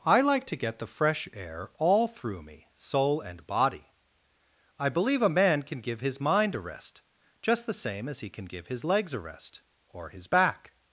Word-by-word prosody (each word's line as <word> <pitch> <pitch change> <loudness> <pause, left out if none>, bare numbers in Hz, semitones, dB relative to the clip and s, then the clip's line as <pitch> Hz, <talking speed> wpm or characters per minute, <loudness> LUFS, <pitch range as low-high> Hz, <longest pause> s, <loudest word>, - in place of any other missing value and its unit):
I 235 - +7
like 275 -1 +2
to - - -3
get 115 0 -4
the - - -7
fresh 155 0 0
air 95 -1 -11
all 195 +9 +5
through 115 - -8
me, 75 -1 -20
soul 140 +2 +1
and 90 -3 -13
body. - - 0 0.9
I 140 0 +1
believe 240 - +1
a 205 - +6
man 175 -3 +4
can 145 0 -9
give 115 0 -6
his 135 0 -2
mind 200 +8 +3
a - - -3
rest, - - -10 0.4
just 235 +1 +2
the 220 - -1
same 105 - -4
as 145 - -5
he 105 - -8
can 95 - -12
give 90 -2 -12
his 125 -1 -5
legs 185 +2 +1
a 130 - -4
rest, 80 -3 -11 0.3
or - - -12
his 90 -2 -13
back. - - +3
140 Hz, 205 wpm, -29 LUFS, -, 0.9 s, I